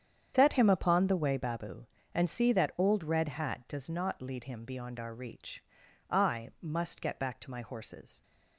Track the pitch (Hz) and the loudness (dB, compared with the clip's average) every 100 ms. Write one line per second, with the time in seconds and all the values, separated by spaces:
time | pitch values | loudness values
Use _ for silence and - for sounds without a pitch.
0 | _ _ _ - 285 - 214 190 180 175 | _ _ _ 6 6 6 6 6 4 4
1 | 190 185 147 135 127 117 107 113 120 _ | 4 2 2 0 -2 -6 -8 -10 -14 _
2 | _ - 175 - 240 202 151 - 196 214 | _ 0 2 4 4 4 0 2 2 2
3 | 156 160 156 131 143 - - 147 - 165 | 2 0 0 -2 -4 -6 -6 -4 -2 -2
4 | 190 - 131 131 131 117 117 127 123 120 | -4 -6 -8 -8 -8 -10 -8 -8 -8 -8
5 | 117 117 127 - - - _ _ - _ | -10 -10 -12 -12 -14 -14 _ _ -20 _
6 | _ 190 196 117 117 _ 165 160 175 - | _ 0 2 -2 -8 _ -4 -2 -2 -2
7 | 151 - 131 - - 123 113 117 - - | -2 -2 -6 -6 -10 -10 -8 -4 -4 -6
8 | - - _ _ _ | -12 -14 _ _ _